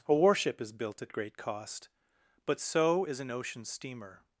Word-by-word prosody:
A 150 - +7
warship 190 +6 +6
is 105 - -7
built 110 -2 -7
at - - -11
great 105 0 -6
cost, 105 +1 -7 0.6
but - - +1
so 165 +3 +4
is 145 -8 -4
an 135 -3 -7
ocean 120 -1 -6
steamer. 105 -7 -10
125 Hz, 175 wpm, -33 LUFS, 105-150 Hz, 0.6 s, A